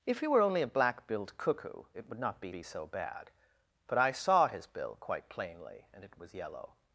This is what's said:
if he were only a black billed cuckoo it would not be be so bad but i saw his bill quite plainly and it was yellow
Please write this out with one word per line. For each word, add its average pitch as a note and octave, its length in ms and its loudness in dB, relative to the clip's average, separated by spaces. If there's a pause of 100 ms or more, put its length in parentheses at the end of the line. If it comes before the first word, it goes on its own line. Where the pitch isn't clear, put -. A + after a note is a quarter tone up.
if B3 140 0
he D#4 80 -2
were C#4 140 6
only F#3+ 220 4
a B2+ 40 2
black B2 380 4
billed G2+ 320 -4
cuckoo - 460 -2 (100)
it - 160 -12
would G#2+ 100 -8
not A#2+ 220 -4
be F2+ 120 -8
be F2 120 -8
so D#2+ 220 -8
bad D#2+ 460 -8 (560)
but A#2 100 0
i C3 140 6
saw E3+ 380 4
his F#2+ 180 -8
bill B1+ 320 -8
quite - 300 -6
plainly E2+ 640 -12
and G2 100 -18
it - 160 -20
was E2+ 160 -18
yellow D#2 380 -10 (220)